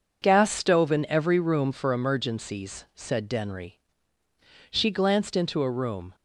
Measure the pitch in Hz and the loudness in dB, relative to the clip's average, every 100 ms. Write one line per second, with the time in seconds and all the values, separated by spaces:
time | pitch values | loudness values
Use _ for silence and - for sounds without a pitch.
0 | _ _ 196 196 208 - - 170 160 151 | _ _ 4 6 4 2 4 4 4 0
1 | 147 156 160 175 165 156 135 131 135 123 | 0 0 2 0 2 0 0 -2 -2 0
2 | 131 135 123 113 - 104 95 - - - | 0 -2 -2 -6 -6 -8 -8 -12 -18 -20
3 | - 120 104 120 104 95 87 _ _ _ | -4 -4 -2 -4 -4 -8 -12 _ _ _
4 | _ _ _ _ _ - - - 214 190 | _ _ _ _ _ -20 -8 -2 -2 2
5 | 190 202 202 190 170 156 131 123 127 98 | 2 2 0 -2 0 0 -2 -2 -4 -6
6 | 90 _ | -10 _